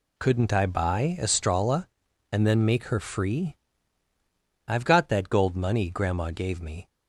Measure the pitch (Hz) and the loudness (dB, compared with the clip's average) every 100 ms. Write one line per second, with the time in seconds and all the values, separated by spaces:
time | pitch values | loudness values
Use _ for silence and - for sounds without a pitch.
0 | _ _ 135 123 113 101 95 87 85 95 | _ _ 0 2 2 2 2 0 0 0
1 | 147 180 113 - 107 92 110 147 180 _ | -2 -2 -2 0 0 0 0 -2 -4 _
2 | _ _ _ 104 107 110 110 120 - 110 | _ _ _ 0 4 4 2 0 -2 -6
3 | - - 95 131 180 - _ _ _ _ | -4 -4 -2 -2 -6 -8 _ _ _ _
4 | _ _ _ _ _ _ - 117 123 170 | _ _ _ _ _ _ -6 -4 4 2
5 | 156 101 95 104 95 92 90 113 90 87 | 4 -2 2 2 2 0 0 0 -2 -2
6 | 95 90 82 82 92 87 80 82 - _ | -2 -2 -4 -6 -6 -6 -8 -12 -16 _